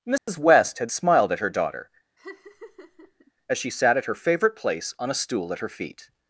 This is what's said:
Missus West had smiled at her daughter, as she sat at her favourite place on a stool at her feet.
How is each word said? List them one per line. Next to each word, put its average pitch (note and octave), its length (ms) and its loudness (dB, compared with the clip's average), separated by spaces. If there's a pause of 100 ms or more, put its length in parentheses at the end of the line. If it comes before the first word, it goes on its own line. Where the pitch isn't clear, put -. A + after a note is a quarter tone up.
Missus A#3+ 320 -4
West D3 440 6
had A#2+ 120 -4
smiled D3+ 400 2
at F2 100 -2
her G2+ 100 -2
daughter, D2 400 -4 (1600)
as B2+ 80 0
she B2+ 120 -8
sat B2 280 2
at B2+ 80 -4
her A2 80 -4
favourite E3+ 420 0
place - 420 -4
on B2 120 -6
a C3+ 40 -4
stool F2+ 380 -4
at F2 80 -8
her A2 80 -8
feet. - 420 -14 (200)